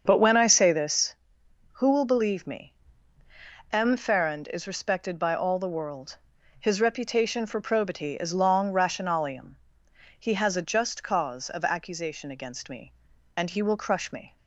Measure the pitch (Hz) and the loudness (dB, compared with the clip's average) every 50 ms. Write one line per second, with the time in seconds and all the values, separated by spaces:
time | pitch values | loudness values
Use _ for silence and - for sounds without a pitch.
0 | _ - 196 185 214 220 226 233 233 214 - - - 175 160 156 151 151 - - | _ 4 6 6 6 6 6 6 6 6 6 6 6 4 4 2 -2 -2 -2 -2
1 | - - - _ _ _ _ _ _ _ _ _ _ _ _ - 254 269 277 285 | -2 -4 -6 _ _ _ _ _ _ _ _ _ _ _ _ 0 2 2 4 2
2 | 277 233 254 240 220 208 202 175 - 147 123 - - - _ _ _ - _ _ | 2 2 2 2 2 0 -2 -4 -6 -10 -12 -12 -14 -20 _ _ _ -20 _ _
3 | _ _ _ - - - - - - - - - - - - 214 226 240 254 247 | _ _ _ -20 -20 -20 -20 -20 -20 -20 -20 -20 -10 -4 0 2 2 2 2 0
4 | - - 214 185 165 156 151 151 151 - - 175 - 196 185 - - - 190 180 | 2 2 2 2 2 0 -2 -6 -8 -8 -8 -8 -6 -8 -10 -6 -2 -2 -2 -2
5 | - 190 180 160 175 165 165 - 180 185 185 185 190 185 170 160 156 147 147 175 | -2 -8 -4 -2 0 0 0 0 0 0 0 0 -2 -4 -4 -6 -6 -6 -8 -12
6 | 185 - - _ _ _ _ _ _ - _ - - 214 202 190 226 233 226 - | -12 -16 -18 _ _ _ _ _ _ -20 _ -4 -2 -2 2 2 2 2 2 -2
7 | 240 - - 233 226 214 - 240 226 208 - 214 208 - 220 220 208 185 175 - | -8 0 0 0 0 0 -2 -4 -6 -4 -4 -6 -2 0 0 0 0 0 -4 -6
8 | 156 147 139 - - 165 170 185 185 190 185 190 196 202 185 185 185 180 - - | -6 -8 -6 -6 -6 -4 0 2 4 4 4 4 2 2 2 2 2 2 0 -4
9 | 190 180 170 160 151 143 135 123 - 139 139 _ - _ _ _ _ _ _ - | -2 0 0 0 0 -2 -6 -10 -14 -18 -20 _ -20 _ _ _ _ _ _ -20
10 | - - - _ - 233 214 190 214 208 180 180 165 - - 220 240 240 - - | -20 -20 -20 _ -2 -2 0 2 0 0 0 -2 -4 0 0 0 0 0 -6 -10
11 | - - 208 175 151 131 123 127 - - - - 156 - 170 175 - - 175 165 | -4 0 0 0 0 -2 -6 -10 -10 -10 -6 -4 -2 -2 -2 -4 -6 -10 -8 -6
12 | 170 160 147 - - 143 135 131 131 127 123 - - - 131 120 - - _ _ | -6 -8 -8 -8 -12 -12 -10 -10 -10 -10 -10 -12 -12 -12 -12 -14 -14 -18 _ _
13 | _ _ - _ _ _ _ 175 175 175 175 202 208 208 214 208 - - 202 - | _ _ -20 _ _ _ _ -4 -4 -2 -2 -2 0 0 -2 -2 0 -2 -2 -2
14 | - - - 127 - - _ _ _ | -2 -8 -10 -14 -14 -18 _ _ _